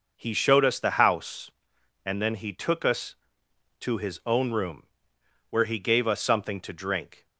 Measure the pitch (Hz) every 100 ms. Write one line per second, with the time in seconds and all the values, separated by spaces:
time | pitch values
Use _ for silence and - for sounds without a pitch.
0 | _ _ 120 104 - 139 135 - 104 -
1 | 110 87 - - - _ _ _ _ _
2 | 98 101 107 107 107 95 - 165 135 120
3 | - - _ _ _ _ _ _ - 110
4 | 98 87 - 120 131 113 90 76 _ _
5 | _ _ _ _ _ 113 107 113 107 117
6 | 113 101 - 110 101 98 - 82 95 92
7 | 71 - _